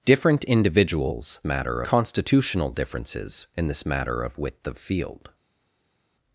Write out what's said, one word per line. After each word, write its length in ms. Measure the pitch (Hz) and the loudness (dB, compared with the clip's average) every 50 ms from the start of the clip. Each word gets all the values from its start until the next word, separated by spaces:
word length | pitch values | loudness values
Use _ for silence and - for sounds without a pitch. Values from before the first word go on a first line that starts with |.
| _ | _
Different 400 | - 135 - - 165 151 143 - | 4 4 6 6 2 2 2 2
individuals 960 | - 123 113 101 98 80 104 98 76 85 78 65 65 58 57 58 - - - - | 2 2 4 4 4 4 4 4 4 2 -2 -2 -2 -4 -4 -4 -6 -6 -4 -4
matter 380 | 76 69 67 65 62 60 60 | -4 -2 -2 -2 -4 -4 -4
constitutional 880 | 60 - - 120 113 - - - - - 139 135 131 - - 90 76 67 | -2 2 2 2 2 2 -2 -2 0 2 2 2 2 2 -2 -2 -2 -2
differences 800 | 64 - 65 - - 58 60 - - 57 50 50 - - - _ _ | -2 -4 -6 -4 -6 -6 -6 -4 -6 -6 -6 -2 -2 -2 -2 _ _
in 120 | - 82 | -4 -2
this 180 | 76 71 - - | -2 -2 -2 -2
matter 380 | - 71 65 64 60 60 60 60 | -2 -2 -2 -2 -4 -4 -4 -4
of 140 | 60 - | -6 -6
width 300 | - 73 64 - _ _ | -6 -6 -6 -8 _ _
of 80 | 71 - | -10 -10
field. 540 | - - - 95 90 69 - - - _ - _ _ _ _ _ _ _ _ _ _ _ _ _ _ _ _ _ _ _ _ | -10 -6 -4 -4 -4 -4 -6 -10 -16 _ -20 _ _ _ _ _ _ _ _ _ _ _ _ _ _ _ _ _ _ _ _